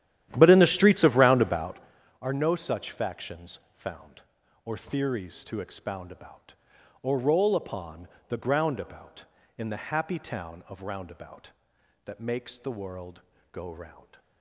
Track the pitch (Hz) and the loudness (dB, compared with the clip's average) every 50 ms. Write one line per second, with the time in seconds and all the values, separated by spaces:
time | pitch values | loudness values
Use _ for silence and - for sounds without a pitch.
0 | _ _ _ _ _ _ - 123 156 165 185 190 180 - - - 196 208 196 - | _ _ _ _ _ _ 6 8 10 10 10 8 8 6 6 6 6 6 6 8
1 | - 147 113 131 131 123 131 123 113 90 87 82 80 78 - - - - _ _ | 4 4 8 8 8 8 8 6 4 2 0 -4 -4 -8 -10 -16 -20 -20 _ _
2 | _ _ _ _ 123 131 135 139 151 160 175 165 - - 123 101 - - - - | _ _ _ _ -8 -6 -4 -2 -2 -2 -2 -2 -4 -4 -6 -6 -6 -14 -8 -6
3 | 113 95 87 - - - 92 82 87 87 - - _ _ _ _ - 92 85 - | -6 -6 -6 -10 -12 -14 -12 -14 -14 -16 -16 -18 _ _ _ _ -10 -10 -10 -10
4 | - - - - - _ _ _ _ _ _ _ _ 113 110 101 - - - 139 | -20 -20 -20 -20 -20 _ _ _ _ _ _ _ _ -10 -10 -10 -8 -6 -4 -2
5 | 139 139 127 107 92 85 - - - - 113 104 90 - - - _ 107 98 95 | -2 -2 -2 -4 -6 -10 -14 -14 -12 -8 -8 -8 -8 -8 -12 -10 _ -8 -8 -8
6 | 90 87 87 - - - - - _ - - _ _ _ _ - - _ _ _ | -10 -14 -16 -16 -18 -20 -20 -20 _ -20 -20 _ _ _ _ -20 -20 _ _ _
7 | - 131 139 131 123 143 156 180 202 214 202 165 - - - 98 87 80 78 85 | -4 -2 -2 0 2 2 2 4 2 2 0 0 -4 -6 -10 -10 -10 -12 -14 -16
8 | 87 - - - _ _ 120 113 - 123 139 151 160 160 139 104 87 - 82 78 | -18 -20 -20 -20 _ _ -8 -4 0 0 2 2 2 0 -2 -4 -8 -10 -12 -20
9 | - - - - - _ _ _ _ _ _ - 113 110 104 104 - - 151 156 | -20 -20 -20 -20 -20 _ _ _ _ _ _ -8 -6 -6 -6 -8 -8 -4 -4 -4
10 | 156 - 185 156 - - 131 101 87 82 82 85 - - 98 92 98 98 98 98 | -4 -4 -8 -8 -8 -8 -8 -8 -8 -10 -14 -16 -16 -16 -16 -10 -8 -8 -8 -8
11 | 92 82 82 _ - - - - - - _ _ _ _ _ _ _ _ _ _ | -10 -12 -14 _ -18 -18 -18 -20 -20 -20 _ _ _ _ _ _ _ _ _ _
12 | _ - 98 - 113 117 120 123 123 - - - - 135 120 101 98 92 92 92 | _ -14 -12 -8 -6 -4 -4 -4 -6 -12 -18 -10 -10 -10 -8 -8 -8 -10 -10 -10
13 | 90 90 87 - _ _ _ _ _ _ - 90 85 87 82 80 85 78 76 - | -12 -14 -16 -20 _ _ _ _ _ _ -12 -10 -10 -10 -12 -14 -16 -18 -18 -20
14 | - _ - - _ _ _ _ | -20 _ -20 -20 _ _ _ _